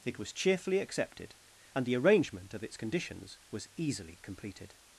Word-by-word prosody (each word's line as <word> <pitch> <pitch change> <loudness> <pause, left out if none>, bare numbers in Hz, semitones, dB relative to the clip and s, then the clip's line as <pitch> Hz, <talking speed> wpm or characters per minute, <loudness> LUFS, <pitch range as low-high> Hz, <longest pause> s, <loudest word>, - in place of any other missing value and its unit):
It 125 - -5
was 105 -1 -8
cheerfully 190 0 +3
accepted, - - -5 0.4
and 135 -2 +1
the 125 0 +2
arrangement 125 - +5
of 110 0 -9
its - - -9
conditions 105 - -5
was 105 -1 -8
easily 130 - -4
completed. 100 0 -12
110 Hz, 155 wpm, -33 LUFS, 100-165 Hz, 0.4 s, arrangement